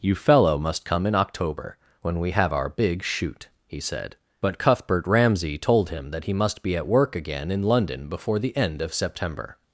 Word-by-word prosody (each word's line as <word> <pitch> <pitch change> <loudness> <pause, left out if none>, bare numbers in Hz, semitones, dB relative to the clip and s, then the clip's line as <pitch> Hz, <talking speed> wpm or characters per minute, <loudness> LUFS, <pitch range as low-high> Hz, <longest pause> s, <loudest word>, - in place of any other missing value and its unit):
"You 100 +1 +1
fellow 100 - +6
must 80 +2 -3
come 85 +2 -1
in 105 - +1
October, 95 -5 -2 0.2
when 85 0 -3
we 90 +1 -2
have 95 -3 +2
our 70 -1 -1
big 85 +5 -1
shoot," - - -4 0.2
he - - -11
said, - - -5 0.2
but - - -1
Cuthbert 90 -2 +2
Ramsay 100 -8 +3
told 110 -1 +3
him 75 -4 -9
that 80 +1 -7
he 100 - -3
must 105 +1 -1
be 95 -3 -2
at 85 - -4
work 130 +5 +4
again 75 0 -5
in 100 +1 -1
London 100 - +1
before 105 +7 -2
the 130 +5 -4
end 85 - -1
of - - -5
September. - - -4
90 Hz, 205 wpm, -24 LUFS, 80-105 Hz, 0.2 s, fellow